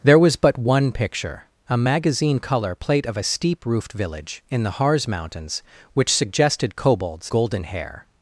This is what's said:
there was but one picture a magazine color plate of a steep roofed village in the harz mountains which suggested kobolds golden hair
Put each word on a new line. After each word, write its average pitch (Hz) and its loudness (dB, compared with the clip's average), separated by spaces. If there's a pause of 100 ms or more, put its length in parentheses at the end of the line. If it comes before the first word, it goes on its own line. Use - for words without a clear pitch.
there 143 8
was 170 6
but - 2
one 131 2
picture - -6 (260)
a 123 2
magazine 143 0
color 107 -2
plate 143 0
of 110 -4
a 104 -4
steep - -2
roofed 117 -2
village 80 -8
in 120 -2
the 104 -4
harz 143 2
mountains 82 -8 (320)
which 131 0
suggested 131 0
kobolds 92 -2
golden 110 -2
hair - -10 (140)